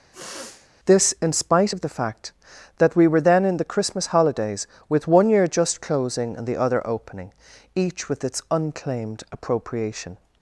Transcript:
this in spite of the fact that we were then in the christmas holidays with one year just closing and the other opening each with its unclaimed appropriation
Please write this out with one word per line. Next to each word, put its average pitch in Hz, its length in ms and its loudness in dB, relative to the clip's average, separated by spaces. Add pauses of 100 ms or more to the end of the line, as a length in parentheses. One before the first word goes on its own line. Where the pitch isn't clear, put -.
(840)
this 190 360 4
in 165 100 0
spite 185 420 0
of 185 100 -8
the 156 80 -6
fact - 420 -8 (460)
that 165 180 2
we 165 100 6
were 160 140 4
then 175 240 4
in 185 140 0
the 156 80 -2
christmas - 420 -4
holidays 123 580 0 (220)
with 151 200 0
one 180 200 6
year 208 180 4
just 165 360 -2
closing 123 560 -4
and 117 100 -10
the 117 120 -2
other 123 280 0
opening 98 460 -8 (420)
each 185 340 -4
with 139 160 -4
its - 280 -6
unclaimed 131 800 -4
appropriation 110 840 -6 (240)